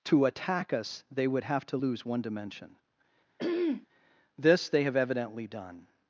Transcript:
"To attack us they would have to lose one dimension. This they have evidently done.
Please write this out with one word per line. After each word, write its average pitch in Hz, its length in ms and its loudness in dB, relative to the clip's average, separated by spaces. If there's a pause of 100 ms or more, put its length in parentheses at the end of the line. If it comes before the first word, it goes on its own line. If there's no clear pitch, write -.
"To 139 200 6
attack 180 480 -2
us 117 380 -4
they 131 160 0
would 131 160 0
have 135 240 0
to 139 100 -2
lose 127 300 -2
one 120 160 -2
dimension. 104 560 -8 (1600)
This 160 320 4
they 147 140 2
have 139 140 0
evidently 120 500 -2
done. 92 400 -14 (240)